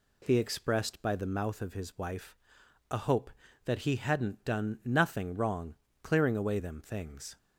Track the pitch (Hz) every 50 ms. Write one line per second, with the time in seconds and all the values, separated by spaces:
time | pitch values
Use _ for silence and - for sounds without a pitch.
0 | _ _ _ _ - - 127 120 113 - - - _ - 113 110 107 - - -
1 | - 110 104 92 98 95 95 101 101 107 104 - 104 90 - 98 92 85 - -
2 | 92 87 92 92 - - - _ _ _ - - - _ _ _ _ _ - 113
3 | - - 135 110 - - - - - - - _ _ - 123 113 - 147 139 123
4 | - 135 151 143 123 101 - _ _ - 117 107 107 107 110 - - 120 120 151
5 | 170 - - 107 92 90 87 98 113 110 98 87 85 80 - _ _ _ _ _
6 | - - 160 160 151 131 113 104 101 104 104 101 90 87 78 78 - - 113 101
7 | 87 76 71 69 - - - _ _ _ _